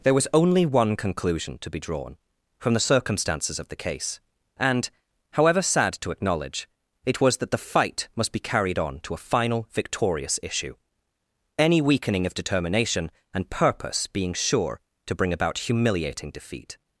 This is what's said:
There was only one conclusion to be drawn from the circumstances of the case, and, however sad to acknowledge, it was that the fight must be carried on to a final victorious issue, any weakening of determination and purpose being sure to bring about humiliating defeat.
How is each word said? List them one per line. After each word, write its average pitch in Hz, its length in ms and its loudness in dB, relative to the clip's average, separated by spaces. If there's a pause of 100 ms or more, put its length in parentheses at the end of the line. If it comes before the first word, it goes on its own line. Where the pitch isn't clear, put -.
There 135 120 4
was 135 180 2
only 175 320 6
one 117 300 4
conclusion 85 640 -2
to - 100 -12
be 80 100 -8
drawn 69 380 -8 (400)
from 120 160 0
the 113 140 2
circumstances 92 720 0
of 73 80 -10
the - 80 -12
case, - 440 -6 (380)
and, 123 320 0 (420)
however 170 300 4
sad 120 400 2
to 90 100 -4
acknowledge, 78 560 -4 (380)
it - 160 0
was 131 160 4
that - 140 -4
the - 140 -4
fight - 500 -2
must 113 160 -2
be - 160 -6
carried 95 320 0
on 73 220 -4
to - 120 -8
a - 120 -10
final 117 460 0
victorious 85 680 -2
issue, - 320 -6 (840)
any 160 240 4
weakening 123 440 2
of 92 80 -2
determination 90 760 -2 (200)
and 185 200 -6
purpose - 560 0
being 92 260 -2
sure 87 460 -2 (260)
to - 100 -4
bring 90 180 0
about 82 360 -2
humiliating 92 600 0
defeat. - 460 -14 (240)